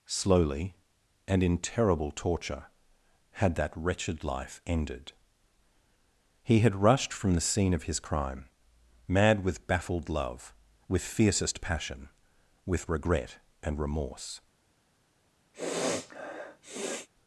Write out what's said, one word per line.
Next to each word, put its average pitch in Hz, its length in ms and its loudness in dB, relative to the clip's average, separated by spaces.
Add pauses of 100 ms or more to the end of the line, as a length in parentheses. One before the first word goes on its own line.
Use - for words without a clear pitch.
Slowly, 87 680 2 (520)
and 95 160 2
in 87 140 4
terrible 85 540 0
torture, 78 540 -4 (680)
had 87 220 0
that 76 200 -2
wretched 85 480 -4
life 67 420 -6
ended. 71 480 -4 (1300)
He 113 160 6
had 107 160 4
rushed 107 380 4
from 92 200 2
the 85 80 4
scene 95 320 2
of 82 100 0
his 80 160 -4
crime, 67 500 -6 (580)
mad 101 360 6
with 90 240 -2
baffled 90 420 -2
love, 65 440 -6 (360)
with 90 120 2
fiercest - 600 2
passion, 69 480 -6 (560)
with 90 240 -2
regret 80 480 0 (260)
and 76 160 -4
remorse. 73 640 -6 (2750)